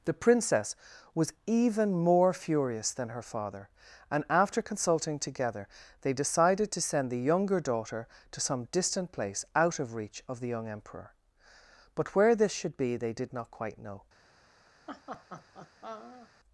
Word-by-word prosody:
The 165 - 0
princess 235 -1 +3 0.4
was 160 -2 0
even 220 -2 +3
more 175 +1 +5
furious 130 -11 -1
than 125 -3 -7
her 120 +1 -9
father, 100 -3 -9 0.4
and 145 +1 -1
after 195 +7 +4
consulting 165 -8 0
together 120 -8 -4 0.3
they 135 -3 0
decided 175 +9 +3
to 180 - -2
send 140 -5 0
the 125 0 -3
younger 180 +8 +2
daughter 115 -5 -4 0.2
to - - -11
some 125 -4 -2
distant 185 0 0
place 100 -5 -4
out 165 +1 +4
of 130 -7 -6
reach 105 -2 -9
of 130 -2 -9
the 125 - -6
young 115 -2 -5
emperor; 105 -1 -14 0.8
but 155 +4 -4
where 215 +4 +8
this 215 -4 +3
should 180 -6 -5
be 125 -3 -1
they 115 -1 -4
did 125 +2 -8
not 115 -1 -8
quite 110 -3 -9
know. 100 -3 -15
145 Hz, 150 wpm, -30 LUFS, 115-180 Hz, 0.8 s, where